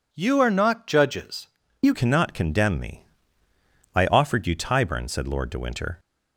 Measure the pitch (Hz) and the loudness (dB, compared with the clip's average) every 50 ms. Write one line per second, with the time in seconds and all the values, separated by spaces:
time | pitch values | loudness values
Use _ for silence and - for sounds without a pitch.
0 | _ _ _ 151 175 240 277 277 262 233 196 190 202 226 226 226 _ - - 151 | _ _ _ -4 0 2 4 4 4 4 4 2 2 0 0 -2 _ 0 4 4
1 | 143 135 - 92 - - - - - _ _ _ _ _ _ _ - 277 277 - | 4 4 0 -10 -12 -12 -16 -16 -16 _ _ _ _ _ _ _ 2 2 2 2
2 | 120 120 135 160 170 - - - 92 80 78 101 107 107 90 65 60 57 60 - | 0 2 2 2 0 -2 -2 -4 -2 0 2 2 2 2 0 -2 -6 -10 -14 -16
3 | _ _ _ _ _ _ _ _ _ _ _ _ _ _ _ _ _ _ _ 92 | _ _ _ _ _ _ _ _ _ _ _ _ _ _ _ _ _ _ _ 0
4 | 92 - 90 123 147 - - 117 - 87 82 - - - 127 135 123 85 69 60 | 2 4 4 2 4 2 -2 -2 -2 -2 -4 -4 -2 -2 0 0 0 -2 -4 -6
5 | 60 - - - 65 67 69 69 65 62 - 62 62 60 62 - - - 85 - | -6 -6 -6 -6 -4 -4 -4 -4 -4 -6 -6 -8 -8 -8 -8 -8 -8 -8 -10 -12
6 | _ _ _ _ _ _ _ | _ _ _ _ _ _ _